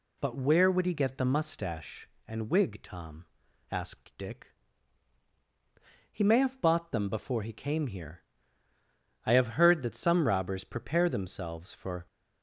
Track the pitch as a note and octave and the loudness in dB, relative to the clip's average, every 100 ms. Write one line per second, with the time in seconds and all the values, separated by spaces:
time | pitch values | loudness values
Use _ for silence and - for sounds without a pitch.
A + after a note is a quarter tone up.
0 | _ _ C3+ C3+ C3 E3 F#3 F#3 F3+ D#3+ | _ _ -6 -2 2 4 4 4 0 0
1 | C3+ - B2+ C#3+ D#3 - F#2 D#2+ - - | -2 0 2 2 0 -4 -4 -4 -8 -16
2 | - _ - A2+ A2 F3+ D#3 G2 - F2+ | -20 _ -8 -6 0 0 0 -4 -10 -10
3 | E2 D#2 - _ _ _ _ F#2+ F2 - | -8 -12 -16 _ _ _ _ -6 -6 -12
4 | - - F#2+ B2 - _ _ _ _ _ | -20 -10 -10 -10 -18 _ _ _ _ _
5 | _ _ _ _ _ _ _ _ _ _ | _ _ _ _ _ _ _ _ _ _
6 | _ - G3+ A#3 C4 - E3 E3 - A2+ | _ 0 4 4 2 2 2 2 0 -2
7 | G2+ G#2+ - A#2+ G#2+ - C#3 D#3+ C#3 F#2+ | -2 -4 -2 -4 -4 -6 -4 -2 -2 -6
8 | D#2 E2+ _ _ _ _ _ _ _ _ | -10 -14 _ _ _ _ _ _ _ _
9 | _ _ - B2 A#2+ A2+ E3+ E3 B2 - | _ _ 2 2 2 4 4 4 -2 -2
10 | F3 F3 C3+ F#2+ F#2 F#2+ - A2+ - E3 | 0 2 4 2 0 -4 -4 -10 -2 0
11 | F3 B2 F#2 - F2 E2 E2+ - F#2+ F2+ | 0 0 -4 -6 -6 -8 -10 -10 -6 -6
12 | E2 _ _ _ | -8 _ _ _